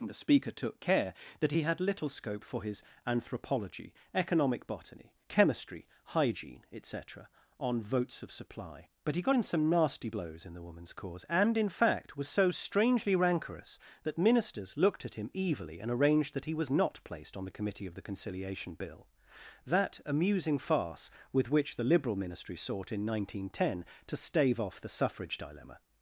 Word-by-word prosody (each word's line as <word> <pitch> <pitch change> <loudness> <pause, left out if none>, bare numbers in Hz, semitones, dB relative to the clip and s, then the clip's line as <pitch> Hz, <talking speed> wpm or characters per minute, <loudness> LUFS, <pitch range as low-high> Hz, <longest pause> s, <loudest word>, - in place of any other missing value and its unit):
The - - -9
Speaker 285 -3 +4
took - - -5
care - - +3 0.3
that 150 -2 +2
he 165 +2 +3
had 165 +2 +1
little 185 -4 0
scope 105 -6 -5
for 120 -4 -6
his 105 -1 -5 0.2
Anthropology, 120 -2 -3 0.2
Economic 165 -9 +2
Botany, - - -11
Chemistry, - - +3 0.2
Hygiene, - - -1
et - - -12
cetera, - - -8 0.3
on 125 -2 -1
Votes 125 +4 -2
of - - -11
Supply: - - -11 0.2
but 150 - 0
he 175 - +1
got 270 +7 +4
in 250 -4 +4
some 155 -5 +2
nasty 160 -8 +3
blows 85 -6 -7
in 85 - -12
the 85 - -12
Woman's 85 0 -13
cause, 90 -1 -10
and 205 +7 +4
in 215 -2 +3
fact 220 -3 +2
was 140 0 -3
so 190 0 +4
strangely 210 0 +3
rancorous 180 -2 0 0.2
that 155 +1 -3
Ministers 210 - +3
looked 195 +4 +4
at - - -8
him 110 +2 -6
evilly 140 - -3
and 115 - -5
arranged 145 +3 +4
that 135 - -4
he 160 - -2
was 160 -3 -2
not 135 - +2
placed 75 +5 -11
on 95 - -6
the 95 - -8
committee 105 -2 -5
of 85 - -13
the - - -12
Conciliation 95 -3 -5
Bill; - - -10 0.6
that - - +2
amusing 155 -1 +2
farce 80 - -1 0.2
with 130 -2 +2
which 150 -1 +2
the 120 - -2
Liberal 135 -6 +4
Ministry 90 -3 -6
sought 100 +4 -3
in 105 -1 -2
nineteen 100 -3 -3
ten 90 -1 0 0.2
to - - -3
stave 130 -7 +3
off 95 -5 -4
the - - -9
Suffrage - - -1
dilemma. - - -13
135 Hz, 180 wpm, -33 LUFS, 100-170 Hz, 0.6 s, Speaker